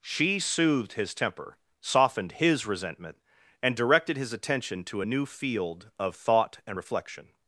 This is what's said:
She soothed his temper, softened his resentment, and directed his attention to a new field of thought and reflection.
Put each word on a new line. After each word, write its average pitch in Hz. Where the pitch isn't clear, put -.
She 190
soothed 151
his 101
temper, -
softened 135
his 156
resentment, 87
and 123
directed 135
his 123
attention 113
to 101
a 95
new 131
field 92
of 95
thought 113
and 98
reflection. -